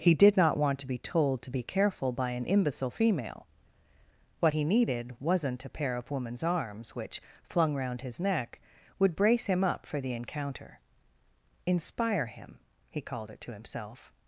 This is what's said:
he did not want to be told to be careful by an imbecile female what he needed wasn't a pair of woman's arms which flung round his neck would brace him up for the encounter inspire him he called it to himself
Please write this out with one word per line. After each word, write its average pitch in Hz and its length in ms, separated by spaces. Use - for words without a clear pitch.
he 170 140
did 202 200
not 170 220
want 143 220
to 127 80
be 127 100
told 139 460
to 127 80
be 127 100
careful 190 500
by 123 200
an 123 160
imbecile 160 420
female 135 560
what 156 160
he 151 100
needed 143 560
wasn't 147 460
a 131 40
pair 127 280
of 123 120
woman's 123 320
arms 123 540
which - 260
flung 156 260
round 127 260
his 131 200
neck 175 400
would 190 160
brace 220 340
him 185 180
up - 200
for - 140
the 127 140
encounter 135 680
inspire 180 600
him - 320
he 151 120
called 110 280
it - 120
to - 100
himself 110 640